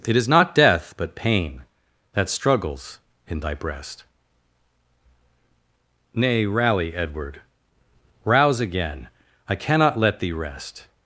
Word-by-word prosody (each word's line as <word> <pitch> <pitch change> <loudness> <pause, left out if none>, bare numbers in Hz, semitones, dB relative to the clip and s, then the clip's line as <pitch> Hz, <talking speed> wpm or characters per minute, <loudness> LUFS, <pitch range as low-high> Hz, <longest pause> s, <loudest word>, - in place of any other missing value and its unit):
It 115 - +1
is 125 -2 +3
not 170 +5 +5
death, 150 0 +5
but - - -7
pain 85 - -2 0.5
That - - -1
struggles - - -2 0.3
in 80 - -7
thy 75 -1 -5
breast 75 - -10 2.1
Nay, 115 -2 +1
rally, 100 -6 0
Edward, 75 -4 -7 0.8
rouse 135 +3 +4
again; 85 - -5 0.4
I - - -1
cannot 155 -3 +2
let 110 -2 +2
thee 90 - -4
rest!" 75 -4 -10
105 Hz, 115 wpm, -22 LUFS, 80-120 Hz, 2.1 s, not